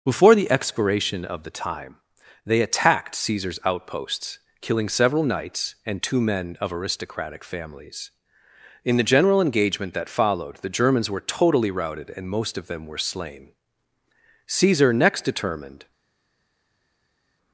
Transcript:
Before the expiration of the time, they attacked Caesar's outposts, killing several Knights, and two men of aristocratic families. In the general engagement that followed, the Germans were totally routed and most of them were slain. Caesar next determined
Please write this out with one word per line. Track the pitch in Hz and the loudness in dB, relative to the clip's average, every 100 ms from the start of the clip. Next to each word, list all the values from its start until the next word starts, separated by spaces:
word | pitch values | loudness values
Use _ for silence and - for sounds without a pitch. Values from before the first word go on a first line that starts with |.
Before | - 120 196 | 0 8 8
the | 220 - | 8 6
expiration | 135 - - 101 101 - 95 | 0 0 0 0 2 -2 -6
of | - 87 | -8 -10
the | 80 | -10
time, | - 90 78 67 - _ _ - - | -8 -8 -8 -12 -20 _ _ -20 -20
they | - 113 | 0 0
attacked | 110 - 160 156 - | 2 2 2 2 -4
Caesar's | - - 104 92 85 | -8 -4 -4 -4 -2
outposts, | 95 90 - 78 65 - - - _ _ | -2 -2 -6 -10 -8 -10 -10 -16 _ _
killing | - 113 107 | -4 -2 -2
several | - 123 151 | 2 2 2
Knights, | 151 90 78 - - - | 0 -2 -6 -8 -8 -8
and | - 98 | -8 -6
two | - 131 | -2 0
men | 113 98 87 87 | 0 0 -4 -6
of | 98 | -6
aristocratic | 87 95 - 90 - 78 76 | -4 -6 -6 -8 -8 -10 -12
families. | - 87 78 71 73 - - _ _ _ _ _ - - | -10 -10 -10 -14 -16 -16 -16 _ _ _ _ _ -20 -6
In | 127 120 | 0 2
the | |
general | 113 131 190 196 | 4 4 6 4
engagement | 170 110 104 92 95 | 2 2 0 0 -6
that | 87 - | -6 -4
followed, | - 107 92 73 - | 0 0 0 -6 -8
the | 101 | -8
Germans | 90 123 127 107 | 0 2 2 0
were | 98 | -4
totally | - - 170 147 107 | -6 2 4 4 0
routed | 92 80 78 71 - | -2 -4 -6 -10 -10
and | 92 | -6
most | 104 110 - | -4 -4 -8
of | |
them | 87 82 78 | -8 -10 -8
were | 76 | -8
slain. | - 95 80 69 67 _ _ _ _ _ _ _ _ _ - | -6 -6 -10 -12 -20 _ _ _ _ _ _ _ _ _ -8
Caesar | - 190 156 135 | 2 4 6 4
next | 117 175 - | 6 2 2
determined | - - 98 80 69 69 - _ _ _ _ _ _ _ _ _ _ _ _ _ _ _ _ | -6 -4 -6 -6 -12 -18 -20 _ _ _ _ _ _ _ _ _ _ _ _ _ _ _ _